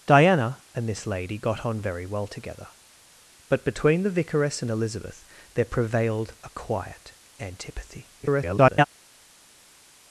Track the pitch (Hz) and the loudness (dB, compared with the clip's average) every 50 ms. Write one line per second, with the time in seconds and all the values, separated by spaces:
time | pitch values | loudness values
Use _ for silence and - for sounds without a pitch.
0 | - - 147 139 156 185 190 156 117 113 135 - - - - - 117 113 101 - | 6 8 8 8 8 8 6 4 2 -2 -4 -8 -16 -12 -8 -4 -4 -4 -4 -4
1 | - 113 101 92 90 92 107 101 - 120 107 - - 120 110 107 101 101 87 87 | -4 -6 -4 -4 -4 -6 -8 -4 -2 -2 -2 -2 -4 -4 -4 -2 -4 -4 -4 -6
2 | 90 92 104 104 104 - - - - 80 - - - - - - - - - - | -8 -6 -6 -6 -6 -6 -10 -12 -12 -12 -14 -14 -16 -20 -20 -20 -20 -20 -20 -20
3 | - - - - - - - - - - 135 131 - 139 113 - - 147 156 175 | -20 -20 -20 -20 -20 -20 -20 -20 -4 -2 -2 -2 0 -4 -4 2 2 2 2 2
4 | 190 208 180 175 156 - - 151 143 147 - - 139 117 110 110 113 110 110 98 | 0 0 -2 -2 -2 0 0 0 0 0 -4 -4 -4 -4 -2 -2 -2 -4 -4 -8
5 | - 95 - - - - - - - - - - 113 - - - 117 110 117 117 | -10 -12 -16 -18 -20 -20 -20 -20 -20 -8 -4 -4 -2 0 0 -2 -2 0 0 0
6 | 113 113 110 110 113 - - - - - - - - - 113 98 98 101 95 - | 0 0 -2 -2 -6 -6 -10 -18 -20 -16 -16 -14 -6 -6 -6 -6 -6 -10 -14 -18
7 | - - - - - - - - 113 92 90 - - - - - - - - - | -20 -20 -20 -20 -20 -20 -16 -14 -12 -12 -12 -12 -16 -12 -12 -12 -14 -12 -18 -20
8 | - - - - - 143 139 139 135 - - - 135 131 - - - - - - | -20 -20 -20 -6 -2 0 0 0 0 -2 6 6 6 8 8 6 4 2 2 -20
9 | - - - - - - - - - - - - - - - - - - - - | -20 -20 -20 -20 -20 -20 -20 -20 -20 -20 -20 -20 -20 -20 -20 -20 -20 -20 -20 -20
10 | - - | -20 -20